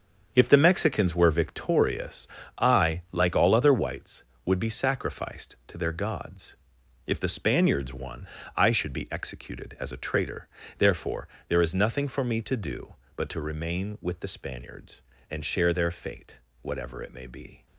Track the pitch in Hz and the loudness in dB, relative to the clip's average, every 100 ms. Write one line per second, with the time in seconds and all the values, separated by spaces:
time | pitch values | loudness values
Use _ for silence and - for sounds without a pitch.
0 | _ _ _ - 120 139 160 185 - - | _ _ _ 4 6 8 8 6 2 2
1 | 90 87 85 80 80 - - 165 73 58 | 0 4 4 4 -2 -4 0 2 2 0
2 | - - - - - - 120 120 82 82 | -8 -10 -12 -14 -18 -2 2 4 2 -2
3 | - - 90 82 87 104 147 120 67 67 | -6 0 2 4 6 6 6 4 0 -4
4 | - - _ _ - 92 110 - 131 135 | -10 -14 _ _ 0 0 0 0 -2 -2
5 | 85 - - - - - - 82 82 82 | -6 -6 -10 -8 -14 -16 -14 -4 -4 -2
6 | 104 95 - - - - _ _ _ _ | -4 -4 -8 -14 -18 -18 _ _ _ _
7 | - - 90 - 110 127 180 73 64 64 | -4 -2 2 2 2 2 2 0 -4 -8
8 | 65 60 92 - - - 101 113 - 67 | -10 -10 -14 -16 -10 2 4 4 -2 -6
9 | - - - - - 57 - - 65 65 | -6 -6 -6 -10 -12 -12 -12 -8 -8 -6
10 | - - 87 55 - - - - 101 90 | -2 0 0 -6 -14 -20 -20 2 2 4
11 | - 55 - - _ 87 85 92 107 143 | -4 -6 -8 -20 _ 2 4 2 2 2
12 | 143 - 123 113 - 127 85 58 - - | -2 -2 0 -2 -2 -4 -4 -6 -12 -18
13 | _ - 78 82 76 78 82 87 101 104 | _ -6 -4 -4 -4 -4 -4 -4 -4 -4
14 | 90 87 - - 71 64 60 - - - | -6 -4 -6 -6 -8 -10 -12 -16 -16 -20
15 | _ _ _ 78 76 - 87 82 85 - | _ _ _ -6 -4 2 2 2 0 -2
16 | - 58 - - _ _ 71 67 62 62 | -10 -12 -18 -20 _ _ -8 -6 -8 -10
17 | - 64 64 64 - - _ | -12 -12 -14 -14 -16 -20 _